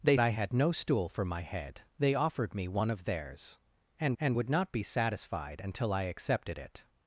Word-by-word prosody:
They 145 -2 +8
I 120 0 +6
had 105 0 -1
no 140 +7 +4
stool 90 - +1
for 100 - -2
my 85 -1 -4
head. 75 - -8 0.2
They 140 -1 +5
offered 140 -8 0
me 95 -3 -3
one 105 +4 +1
of 105 -6 -3
theirs, 80 - -4 0.4
and 135 -6 +2
and 130 -6 +2
would 120 +1 0
not 180 +3 +2
be 110 -3 -1
satisfied 95 - -1
until 95 +2 -2
I 95 0 0
accepted 90 -2 0
it. - - -13
110 Hz, 205 wpm, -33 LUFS, 95-135 Hz, 0.4 s, They